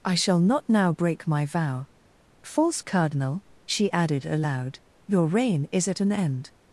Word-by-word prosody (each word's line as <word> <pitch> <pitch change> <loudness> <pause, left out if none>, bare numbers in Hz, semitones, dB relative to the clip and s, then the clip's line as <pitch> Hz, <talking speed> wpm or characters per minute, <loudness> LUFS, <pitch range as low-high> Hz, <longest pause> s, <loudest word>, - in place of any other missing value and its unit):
"I 190 -1 0
shall 175 +1 +4
not 235 - +3
now 205 -6 +4
break 165 0 -2
my 150 -2 +1
vow. 140 -4 -3 0.5
False 315 +1 0
cardinal," 155 -2 -1 0.2
she 205 -2 +1
added 165 -5 0
aloud, 140 -4 -3 0.3
"your 185 -5 +3
reign 190 - +1
is 185 0 +1
at 185 - -3
an 200 +1 +2
end." 150 -9 -3
170 Hz, 160 wpm, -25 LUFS, 150-195 Hz, 0.5 s, shall